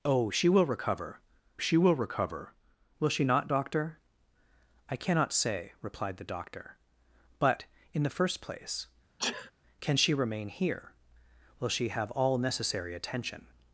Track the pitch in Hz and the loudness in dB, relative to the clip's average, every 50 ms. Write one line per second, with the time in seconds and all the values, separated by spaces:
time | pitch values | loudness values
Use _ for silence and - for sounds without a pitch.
0 | _ 147 135 127 117 104 - - - 175 185 202 180 143 117 - - - 98 - | _ 2 2 4 2 2 0 2 4 6 6 6 4 4 0 -2 0 -2 -2 -2
1 | 85 78 - - _ _ _ _ _ _ _ - - - 165 165 175 185 165 135 | -4 -10 -12 -16 _ _ _ _ _ _ _ -6 0 4 4 6 6 6 6 4
2 | 113 - - - 98 82 85 73 - - _ _ _ _ _ _ _ _ _ _ | 0 -4 0 -2 -2 -2 -2 -10 -10 -12 _ _ _ _ _ _ _ _ _ _
3 | 151 147 - - 147 131 123 139 147 - 143 135 135 - - 156 151 165 160 _ | 0 0 2 2 4 4 4 2 2 2 0 -2 0 0 -2 -2 -2 -4 -8 _
4 | _ _ _ _ _ _ _ _ _ _ _ _ _ _ _ _ _ - 139 - | _ _ _ _ _ _ _ _ _ _ _ _ _ _ _ _ _ -10 -8 -4
5 | - - 175 165 143 - - - - 120 104 87 87 104 - _ - 104 - - | 0 2 2 2 2 2 0 -2 0 0 -2 -2 -6 -10 -14 _ -12 -10 -6 -4
6 | 107 98 95 92 98 90 95 87 85 - - 92 - - - _ _ _ _ _ | -4 -4 -4 -8 -8 -8 -8 -8 -8 -10 -14 -16 -16 -16 -20 _ _ _ _ _
7 | _ _ _ _ _ _ _ _ - 135 120 - - _ _ _ _ _ - 160 | _ _ _ _ _ _ _ _ 2 2 2 0 -6 _ _ _ _ _ -2 0
8 | 147 143 - - 185 180 - - - - - - - - - - - _ _ _ | 0 0 2 0 0 0 0 -6 -10 -12 -12 -10 -10 -10 -10 -10 -10 _ _ _
9 | _ _ _ _ - - - - - - _ _ _ _ _ _ - - 143 135 | _ _ _ _ -6 -6 -6 -6 -14 -16 _ _ _ _ _ _ 0 0 2 4
10 | - - 151 139 131 113 107 107 104 101 - - 185 170 113 - - - _ _ | 4 2 4 2 2 0 -2 -4 -6 -8 -4 -2 -2 -2 -2 -4 -8 -18 _ _
11 | _ _ - - - - - - - - - - 127 110 - - 123 110 - 120 | _ _ -20 -20 -20 -20 -20 -20 -20 -20 -8 -4 -4 -2 0 0 -2 -2 -2 -4
12 | 107 98 - 135 131 135 131 123 123 131 - - 113 - - 98 87 87 87 87 | -4 -2 0 0 2 2 2 2 0 0 -2 -2 -4 -4 -4 -4 -6 -6 -8 -8
13 | - - - 123 117 - - 82 - - - _ _ _ | -8 -6 -6 -6 -6 -6 -10 -12 -18 -20 -20 _ _ _